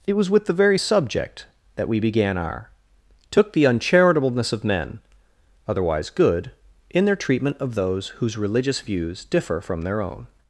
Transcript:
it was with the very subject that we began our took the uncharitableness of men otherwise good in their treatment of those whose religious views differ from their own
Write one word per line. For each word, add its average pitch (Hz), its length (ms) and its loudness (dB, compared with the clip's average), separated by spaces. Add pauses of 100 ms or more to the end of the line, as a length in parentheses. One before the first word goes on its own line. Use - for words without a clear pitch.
it 202 60 0
was 202 160 2
with 208 160 4
the 185 80 -2
very 196 260 4
subject - 680 -2 (300)
that 101 120 -4
we 110 120 0
began 101 380 2
our 85 320 -8 (600)
took - 220 2
the 151 140 4
uncharitableness 131 840 2
of 110 120 -6
men 101 360 -2 (680)
otherwise 87 420 -2
good 98 420 2 (380)
in 185 140 0
their 202 120 2
treatment 139 420 -2
of 131 160 -6
those 95 340 -2
whose 113 300 -4
religious 120 420 -2
views 87 440 -6
differ 117 360 -2
from 82 240 -6
their 101 200 -4
own 101 260 -10 (220)